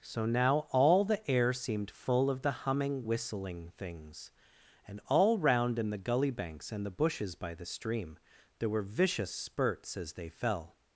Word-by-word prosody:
So 110 -1 -4
now 125 +6 +3
all 160 +10 +7
the 215 -4 -1
air 125 -1 +4
seemed 110 -5 -4
full 130 +2 +1
of 130 -1 -2
the 145 - +2
humming, 140 -1 -2
whistling 95 -7 -4
things, 85 -5 -11 0.6
and 100 +1 -10
all 195 - +6
round 120 - +3
in 110 -2 -1
the 105 - -3
gully 125 +8 +1
banks 85 - -8
and 105 -2 -4
the 100 - -5
bushes 105 - -1
by 85 -1 -7
the 90 +1 -12
stream 105 -4 -5 0.4
there 115 - 0
were 110 0 0
vicious 110 - +1
spurts - - -2
as 85 -1 -6
they 85 -2 -9
fell. 85 -2 -3
115 Hz, 175 wpm, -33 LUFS, 95-135 Hz, 0.6 s, all